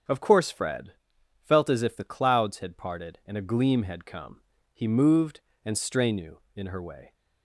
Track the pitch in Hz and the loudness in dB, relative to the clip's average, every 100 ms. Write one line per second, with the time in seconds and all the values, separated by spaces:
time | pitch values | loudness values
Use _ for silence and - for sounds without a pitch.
0 | - 135 - 202 - - 80 64 - _ | -4 -4 6 6 6 -6 -6 -6 -12 _
1 | _ _ _ _ _ 156 147 123 117 - | _ _ _ _ _ 4 4 0 0 -4
2 | 98 - 131 123 107 - 95 87 92 87 | -14 -2 2 2 0 -4 -12 -10 -10 -8
3 | 85 - - 104 95 117 131 127 95 87 | -10 -16 -10 -8 -2 0 2 2 -2 -8
4 | - 87 67 50 _ _ _ _ 113 113 | -12 -14 -14 -18 _ _ _ _ 0 4
5 | 147 160 160 - _ _ 110 107 - 131 | 4 4 0 -8 _ _ -6 -6 -2 0
6 | 120 101 80 80 _ 101 95 92 85 69 | 0 0 -6 -18 _ -12 -10 -8 -10 -14
7 | - _ _ _ | -20 _ _ _